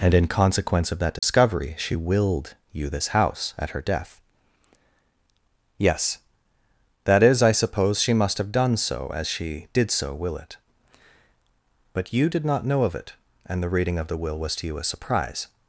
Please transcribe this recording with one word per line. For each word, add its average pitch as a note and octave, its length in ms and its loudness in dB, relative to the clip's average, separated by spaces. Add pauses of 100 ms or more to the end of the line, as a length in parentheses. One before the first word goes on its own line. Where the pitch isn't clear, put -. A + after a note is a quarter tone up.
"And F2+ 140 6
in F2 100 6
consequence F#2+ 640 0
of E2+ 60 -4
that E2+ 160 -2
discovery F2 640 2
she - 180 -4
willed F2 600 0 (160)
you D2 180 -4
this C#2 200 -4
house - 500 0
at - 100 -4
her D#2+ 120 -6
death?" - 380 -4 (1600)
"Yes; F2+ 400 0 (880)
that G2 180 6
is, A#2+ 220 6
I A2 80 6
suppose G#2 500 0
she A#2+ 120 0
must G#2 260 0
have G2+ 120 -6
done B2+ 260 0
so, C2+ 360 -6
as D#2+ 160 -4
she D#2 460 -8
did A#2+ 180 2
so C#2 220 -4
will D#2+ 240 -6
it." - 180 -16 (1400)
"But A#2 220 -6
you C#3+ 160 2
did D#3+ 160 -4
not C#3 200 -2
know C3+ 180 2
of F2 120 0
it, - 200 -12 (300)
and F2+ 160 -2
the F2 80 -2
reading F2 280 2
of D#2+ 100 -4
the E2+ 100 -4
will D#2+ 200 -4
was D#2 180 -4
to - 120 -8
you D2+ 100 -6
a C#2+ 80 -8
surprise?" - 640 -4 (200)